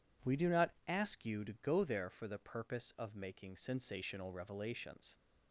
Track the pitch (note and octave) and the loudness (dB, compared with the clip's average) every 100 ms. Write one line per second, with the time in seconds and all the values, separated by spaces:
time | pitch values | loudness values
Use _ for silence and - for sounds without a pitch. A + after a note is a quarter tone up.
0 | _ _ B2+ C#3 F3 E3+ E3+ - - F#3 | _ _ 0 4 6 6 6 2 -2 0
1 | G#3 - A#2 G#2+ G#2 G#2 - F3 F#3 G#2 | 0 -2 -2 -2 -2 -2 4 4 4 2
2 | F#2 - G#2+ G2+ - A#2 - A#2+ - - | 0 -6 -6 -6 -4 -6 -2 -4 -4 -6
3 | A2+ G#2+ F#2+ - G2 F#2 - B2+ - G2 | -6 -4 -6 -6 -12 -8 -2 -2 -2 -4
4 | - G2 F#2 F2+ F#2 G2+ G#2+ A#2 - - | -4 -4 -4 -4 -4 -4 -2 -4 -6 -10
5 | - - _ _ _ | -14 -14 _ _ _